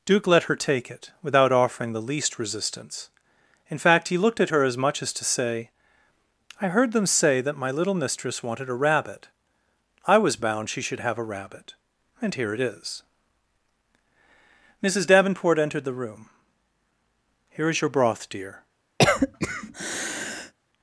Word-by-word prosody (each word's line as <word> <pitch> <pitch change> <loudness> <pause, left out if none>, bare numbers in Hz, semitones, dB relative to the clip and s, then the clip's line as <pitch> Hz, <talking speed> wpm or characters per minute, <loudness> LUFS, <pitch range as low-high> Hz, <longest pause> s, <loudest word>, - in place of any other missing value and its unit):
Duke 200 +1 +3
let 170 -3 +6
her - - -1
take 135 -6 -2
it - - -17
without 135 -3 +4
offering 125 -2 +1
the 110 - -5
least 140 +4 -3
resistance. 105 -4 -6 0.6
In 155 - -7
fact, 170 0 +5
he 180 -1 -1
looked 225 +5 +1
at 190 - +3
her 150 -3 +2
as 130 -2 0
much 140 +2 -1
as 135 - -2
to - - -6
say: 115 -3 -1 0.9
"I 195 - -1
heard 240 +5 +2
them 225 -5 +1
say 135 -5 +4
that 145 +2 -4
my 130 -1 -4
little 175 +8 -1
mistress 130 -8 -4
wanted 125 +2 -7
a 120 -1 -5
rabbit. 150 -1 0 0.8
I 200 +4 +7
was 200 - +2
bound 110 -1 -4
she - - -5
should - - -5
have - - -3
a - - -4
rabbit, 100 -3 -12 0.5
and 215 -5 -3
here 115 -8 -4
it 110 - -5
is." 125 - -6 1.8
Missus 195 -1 +1
Davenport 190 -3 +5
entered 150 -1 -1
the 135 -1 -5
room. 110 -4 -11 1.2
"Here 155 +1 -3
is 160 - 0
your 155 - -1
broth, 120 -6 0
dear." 95 -2 -12
140 Hz, 155 wpm, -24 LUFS, 120-170 Hz, 1.8 s, I